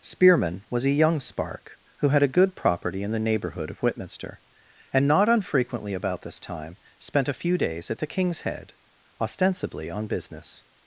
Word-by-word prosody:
Spearman 105 - +4
was 120 0 0
a 135 - +3
young 155 +3 +4
spark, 135 - -3 0.2
who 145 - +2
had 145 +1 +4
a 140 - +5
good 185 +5 +4
property 95 +3 -1
in 100 - -4
the 110 - -1
neighbourhood 110 -7 -2
of - - -11
Whitminster, - - -3 0.5
and 135 +1 +4
not 190 +9 +5
unfrequently 130 - +1
about 95 -1 -3
this - - -2
time 80 +5 -9 0.2
spent 140 -2 0
a 145 - 0
few 175 +7 0
days 85 - -2
at 110 - -3
the 155 - -3
"King's 180 0 -1
Head," - - -7 0.5
ostensibly 185 -1 0
on 105 +1 -5
business. - - -2
135 Hz, 175 wpm, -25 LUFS, -, 0.5 s, a